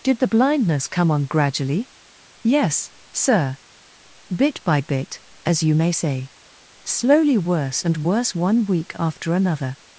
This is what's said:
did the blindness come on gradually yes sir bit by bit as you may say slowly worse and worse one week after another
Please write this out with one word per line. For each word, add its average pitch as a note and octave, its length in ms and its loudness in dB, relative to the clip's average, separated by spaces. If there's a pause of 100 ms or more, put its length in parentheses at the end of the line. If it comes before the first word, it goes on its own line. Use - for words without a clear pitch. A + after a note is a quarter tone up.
did C4 160 0
the B3+ 80 2
blindness A3 600 2
come E3+ 240 2
on D3 160 2
gradually D3 640 -2 (540)
yes A#3 480 0 (220)
sir D3 460 -2 (760)
bit C4+ 280 -2
by D3 180 2
bit C#3 400 -6 (240)
as E3 180 0
you D#3 120 2
may E3 180 2
say C3+ 400 -4 (540)
slowly C#4+ 520 2
worse E3 480 -2
and D#3+ 140 0
worse G3 360 -2
one G3+ 300 2
week F3+ 340 -2
after E3 360 -2
another D3+ 420 -2 (220)